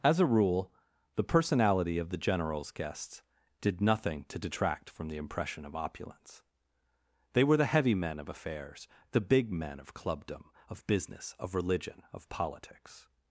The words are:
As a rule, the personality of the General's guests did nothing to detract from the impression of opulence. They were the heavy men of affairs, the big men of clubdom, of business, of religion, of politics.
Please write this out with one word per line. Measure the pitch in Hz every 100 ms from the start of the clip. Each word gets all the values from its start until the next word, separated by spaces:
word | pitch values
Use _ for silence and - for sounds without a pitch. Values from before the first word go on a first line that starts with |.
As | 139 165
a |
rule, | 165 113 98 90 92 _ _ _ _
the | -
personality | 101 165 160 131 110 95 85 85
of | 85
the | 90
General's | - 92 80 76 71
guests | - 78 - - - _ _ _ _
did | 104 90
nothing | 104 110 - 76 -
to | -
detract | 87 - 92 76 -
from | - 80
the | 76
impression | 76 - 76 -
of | 73
opulence. | 80 80 - - - - - _ _ _ _ _ _ _ _ _
They | 123
were | 139 151
the | 139
heavy | 156 131
men | 98 85 76
of | 73
affairs, | 78 - 78 71 - - - _
the | 110
big | 95 131 117
men | 85 76 69
of | 69
clubdom, | - 92 76 - 71 - _ _
of | - -
business, | 101 - - - -
of | 90
religion, | 92 90 90 - - _
of | - -
politics. | - 82 69 - - - - _ _ _